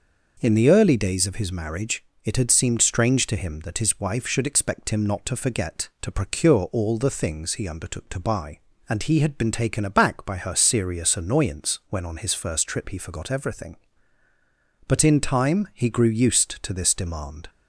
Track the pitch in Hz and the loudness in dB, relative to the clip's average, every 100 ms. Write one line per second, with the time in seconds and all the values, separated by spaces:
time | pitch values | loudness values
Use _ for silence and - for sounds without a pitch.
0 | _ _ _ _ 123 110 123 202 214 120 | _ _ _ _ 2 6 8 8 6 4
1 | 98 92 98 92 95 90 80 85 107 - | 0 0 -2 -2 -4 -4 -6 -8 -6 -8
2 | _ _ - - 123 - 127 117 - - | _ _ -4 0 2 2 4 2 2 2
3 | 117 131 - 104 87 78 82 - 110 - | 2 2 0 -4 -4 -8 -8 -2 -2 -2
4 | 98 117 - - 135 - - - - 107 | -4 -4 -2 -2 0 0 -2 -6 -2 0
5 | 104 104 - 127 131 113 82 - - _ | 0 -2 -4 -4 -4 -2 -6 -6 -12 _
6 | - - 98 - 165 120 90 120 107 113 | -6 -4 -4 2 6 6 4 0 0 0
7 | 135 - 92 78 80 - 95 80 92 - | -2 -2 -4 -4 -6 -6 -6 -8 -10 -12
8 | - 92 113 104 76 78 _ _ - 107 | -10 -6 -2 -4 -6 -14 _ _ -6 -4
9 | - 156 151 143 113 - 113 - 98 101 | 2 2 2 0 -2 0 -4 -2 0 2
10 | 175 - - 92 92 85 - 117 90 87 | 2 0 -8 -6 -4 2 2 2 -2 -2
11 | 82 - 85 143 117 73 - - _ 95 | -2 -2 0 2 2 -2 -6 -6 _ -6
12 | 87 80 - - 90 80 - 123 - 95 | -6 -8 -4 -4 -4 -4 -4 -6 -8 -10
13 | - 78 - 135 139 - 82 - _ _ | -10 -10 -6 -4 -4 -8 -14 -18 _ _
14 | _ _ _ _ _ _ _ _ - 135 | _ _ _ _ _ _ _ _ -4 2
15 | 156 147 - 127 135 185 208 - 120 113 | 4 4 2 2 2 0 -2 -2 -2 2
16 | 117 110 123 - - - - 92 87 - | 2 4 2 4 0 -6 -8 -2 -2 -2
17 | 90 80 71 76 - _ | -4 -6 -10 -14 -18 _